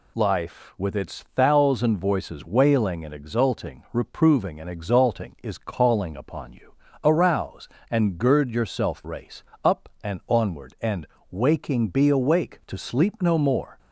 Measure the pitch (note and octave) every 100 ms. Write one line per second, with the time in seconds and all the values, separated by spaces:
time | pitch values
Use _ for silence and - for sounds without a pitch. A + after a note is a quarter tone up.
0 | _ A2+ G#2 F#2+ E2 - - - G2 G2+
1 | G2 - - - C3+ D3 C#3+ A#2+ A#2 G2+
2 | F#2+ G2 - D2+ D2 A2 C#3+ C#3 G#2 E2+
3 | D#2 D2 D2 A2+ C3 A#2 - C2 - A#2+
4 | - - D#3+ C#3+ F#2+ D2+ F2 E2+ E2 A#2+
5 | B2+ - - - A2 F#2+ - - B2 A2
6 | F2 C#2+ - D#2+ B1 A#1+ - _ - -
7 | D3+ D#3+ F3+ C3+ D2 - - - - A#2
8 | G#2 E2+ B2 D3 C3+ A#2 A2 - G2 D#2
9 | E2 D#2 - - _ - E3 G3 - _
10 | G#2+ F#2 - A#2 A2 D2+ C2+ _ A2+ G2
11 | D2 _ _ F#2 B2+ D#3+ - B2+ G#2+ C3+
12 | C#3+ C#3 C3 F3 C3 - - F#2+ - A#2+
13 | G3+ - F3 E3 C#3 A#2+ - - _